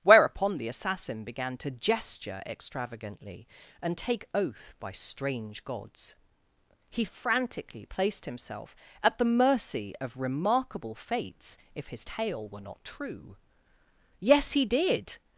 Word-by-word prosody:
Whereupon 200 -1 +8
the 115 - -6
assassin 130 - 0
began 125 +3 -6
to 140 - -6
gesture 120 - 0
extravagantly, 110 -4 -9 0.3
and 170 0 -3
take 240 +6 -1
oath 195 - -3
by - - -9
strange 115 -6 -2
gods. - - -6 0.7
He 230 -1 -2
frantically 250 +5 -2
placed 195 +1 +1
himself 120 - -6 0.3
at - - +5
the 245 - +2
mercy 235 - +3
of 130 -1 -8
remarkable 135 - -1
fates 240 - 0 0.2
if - - -10
his - - -1
tale 205 - -3
were 105 0 -14
not 100 0 -16
true. - - -10 0.9
"Yes, 285 +7 +8
he 280 -2 +4
did! 255 - +1
150 Hz, 125 wpm, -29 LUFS, -, 0.9 s, Whereupon